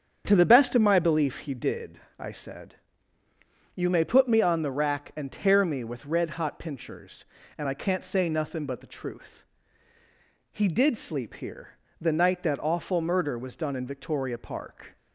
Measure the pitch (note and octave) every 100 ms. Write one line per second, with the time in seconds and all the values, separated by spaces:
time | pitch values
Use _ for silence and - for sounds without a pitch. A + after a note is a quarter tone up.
0 | _ _ - F#3+ D#3+ B3 C#4 B3 G#3+ G3
1 | E3 D#3 C#3+ - - B2 C#3 G#2+ F2 E2+
2 | - - A2+ G#2 - F2 F2 - _ _
3 | _ _ _ _ _ _ _ - F3 F3+
4 | E3 B3+ C4+ A3 F3+ E3 D3+ C3 D3 C#3+
5 | - - C#3 - G3 G3+ F#3 C#3 A2+ A#2+
6 | C#3+ E3 E3+ D#3+ D#3 - E3+ C#3 - F2+
7 | F2 - - - - - C#3+ C#3 G3 F#3
8 | - F#3+ F3 D#3 D#3 E3 C#3+ B2 B2+ -
9 | C#3+ - - - _ _ _ _ _ _
10 | _ _ _ _ _ - G#3 D#3+ C#4+ A#3
11 | - D3 A2+ - A2+ C2 - _ _ _
12 | D#3+ D#3 F3+ F#3 D#3+ C#3 D3+ E3+ - F3+
13 | E3 F3+ D3 A#2+ B2+ - D3 C3+ B2+ C#3
14 | - D3+ C3 A#2+ - A#2+ - - - _
15 | _